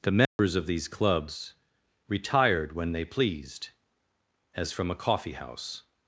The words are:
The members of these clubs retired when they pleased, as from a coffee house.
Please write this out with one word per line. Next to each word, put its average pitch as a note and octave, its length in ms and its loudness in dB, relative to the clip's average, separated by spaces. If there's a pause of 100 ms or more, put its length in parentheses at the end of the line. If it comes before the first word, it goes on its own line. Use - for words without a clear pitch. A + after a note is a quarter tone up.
The G2+ 80 2
members G2+ 440 4
of F2 100 0
these E2+ 220 -2
clubs E2+ 640 0 (540)
retired G2 680 2
when E2+ 180 -2
they E2 140 -2
pleased, E2 640 -4 (840)
as F2 160 -4
from F2+ 200 -2
a F2 100 -6
coffee G#2+ 320 0
house. - 500 -12 (240)